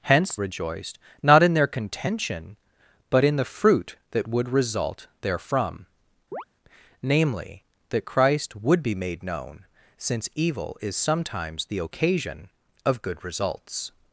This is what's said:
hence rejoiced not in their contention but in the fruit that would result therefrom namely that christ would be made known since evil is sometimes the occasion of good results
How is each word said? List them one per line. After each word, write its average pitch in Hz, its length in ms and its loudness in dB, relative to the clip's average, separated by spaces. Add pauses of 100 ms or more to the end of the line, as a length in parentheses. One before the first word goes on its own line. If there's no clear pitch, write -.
hence 156 320 4
rejoiced 90 640 -6 (220)
not 151 200 8
in 175 120 6
their 147 140 4
contention 104 880 -6 (520)
but 131 140 6
in 147 140 4
the 127 80 0
fruit - 500 2 (160)
that 113 160 -2
would 120 220 -2
result 107 580 -2 (140)
therefrom 92 640 -2 (1160)
namely 131 640 -2 (260)
that 113 160 -2
christ 135 500 2
would 143 260 2
be 110 140 0
made 90 260 -4
known 76 440 -10 (320)
since - 360 -4
evil 147 480 -4
is 104 140 -4
sometimes 92 680 -4
the 101 120 -4
occasion 101 720 -2 (340)
of 127 200 0
good 87 200 -6
results - 720 -6 (180)